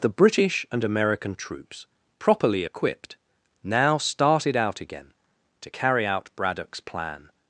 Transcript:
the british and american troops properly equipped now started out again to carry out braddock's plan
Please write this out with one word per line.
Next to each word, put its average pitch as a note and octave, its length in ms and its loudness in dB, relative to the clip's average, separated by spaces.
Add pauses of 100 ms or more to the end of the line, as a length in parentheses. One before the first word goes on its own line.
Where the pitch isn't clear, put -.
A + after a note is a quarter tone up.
the A#2 80 2
british G3 600 4
and B2 120 -2
american G#2+ 520 0
troops - 500 -14 (320)
properly G2 480 2
equipped - 540 -6 (480)
now C3 320 2
started D3 580 0
out A2 240 -2
again C#2+ 320 -14 (480)
to - 120 -18
carry B2+ 380 0
out G2 300 -2
braddock's F2+ 460 -6
plan D#2 480 -10 (200)